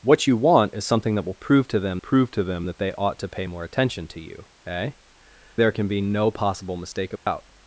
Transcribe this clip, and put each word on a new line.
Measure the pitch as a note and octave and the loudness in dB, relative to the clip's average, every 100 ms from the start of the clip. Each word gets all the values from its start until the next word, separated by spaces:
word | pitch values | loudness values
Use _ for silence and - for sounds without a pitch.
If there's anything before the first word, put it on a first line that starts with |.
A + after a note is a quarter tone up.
What | A#2 D#3 | 6 4
you | - | 6
want | A#2 C#3 D#3 G#2 | 4 6 6 4
is | G#2+ | -2
something | - A2+ A2+ | 0 0 2
that | G#2 | -2
will | F2+ | -2
prove | - - C#3 B2+ | -10 2 2 4
to | G#2+ | -2
them | F#2+ F#2 | -2 -6
prove | - C3 B2+ | 2 2 2
to | - | -2
them | F#2 F2 F2 | -2 -4 -6
that | - | -4
they | F#2+ | -6
ought | - G2 - | -2 -4 -2
to | G2 | -8
pay | - | -6
more | F#2 E2+ | -8 -8
attention | E2+ - C3 - D#2+ | -6 -2 -2 -4 -12
to | E2+ | -14
you, | D#2+ - - _ - | -14 -16 -20 _ -10
eh? | F2+ A#2 - _ _ _ _ _ - | -6 -6 -8 _ _ _ _ _ 2
there | A2+ | 2
can | G#2 G2+ | 2 -2
be | G2+ | 0
no | G2 G#2 A2 | 0 2 0
possible | - G2+ F#2+ F#2+ F2+ | 0 -4 -2 -8 -8
mistake | F2+ - F#2+ | -8 -8 -6
about?' | G#2 - E2+ _ _ | -6 -6 -6 _ _